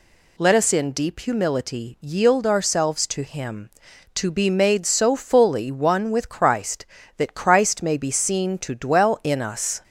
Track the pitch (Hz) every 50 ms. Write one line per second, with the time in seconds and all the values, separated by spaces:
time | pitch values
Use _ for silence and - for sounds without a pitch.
0 | _ _ _ _ _ _ _ - 170 180 202 226 214 - - 156 143 143 131 -
1 | 147 170 - - - 247 240 220 185 160 139 127 - - 135 120 113 117 123 _
2 | - 143 156 190 214 240 254 262 226 220 208 202 185 - - 175 156 156 156 -
3 | - - - - 139 - - 151 131 120 110 104 104 113 _ _ _ - - -
4 | _ _ _ - - 180 156 196 202 196 185 190 196 202 208 202 170 - - -
5 | 220 233 277 269 - - - 247 233 202 139 110 113 131 135 135 143 165 180 190
6 | 214 220 220 233 - - - - 180 143 120 107 98 - - _ - _ - -
7 | - - _ - 151 - _ - - 180 180 196 214 - - - 180 160 156 143
8 | 139 135 131 - - - 196 190 185 185 190 185 - - 127 120 - 127 156 175
9 | 180 220 220 - - 151 143 135 120 107 110 - - - - - _ _